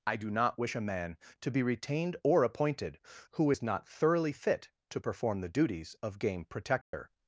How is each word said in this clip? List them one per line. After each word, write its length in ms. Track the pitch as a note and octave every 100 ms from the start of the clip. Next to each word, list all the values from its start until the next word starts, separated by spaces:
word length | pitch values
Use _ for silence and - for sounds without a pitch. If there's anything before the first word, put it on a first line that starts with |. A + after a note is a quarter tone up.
| -
I 80 |
do 160 | A2 G#2+
not 260 | G#2+ A#2+ -
wish 180 | A#2+
a 60 | B2
man 360 | G#2 F#2 F2 E2 - -
to 100 | D3
be 100 | B2+
retained 560 | B2 A#2 - D3 F3 E3+
or 200 | C#3+ E3+
appointed 540 | A#2+ - D3 C#3+ F2 D2 - - -
who 180 | - D3+
is 120 | C3+
not 240 | A#2 G2
thoroughly 460 | - - D#3 E3+ D#3
fit 400 | C#3 - - - _ _
to 100 | -
perform 400 | A#2+ G2+ A#2 G2+
the 80 | F2+
duties 480 | G#2+ D3+ E2+ D#2 -
of 180 | A2 G2+
game 260 | G#2+ F2+
protector. 640 | - - - C3 _ D#2 - _